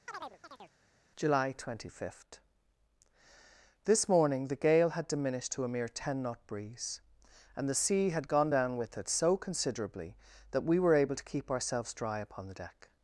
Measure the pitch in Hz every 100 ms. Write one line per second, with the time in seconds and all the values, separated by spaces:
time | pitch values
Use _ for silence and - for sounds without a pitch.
0 | - 415 294 196 330 285 180 _ _ _
1 | _ - 151 139 135 131 - 110 - -
2 | 92 - - - _ _ _ _ _ _
3 | _ _ _ - - - _ _ - 214
4 | - 180 147 131 135 139 156 160 165 165
5 | 151 147 139 127 - - 123 123 117 -
6 | 147 135 127 117 _ 104 104 127 - -
7 | _ - - - - - 139 131 - 196
8 | 196 165 143 147 151 139 127 123 113 -
9 | - - 165 190 - 165 139 117 101 95
10 | 85 - - - - 131 156 175 180 151
11 | 139 139 - 147 - 127 - 123 113 -
12 | 113 107 101 - 95 95 85 _ - _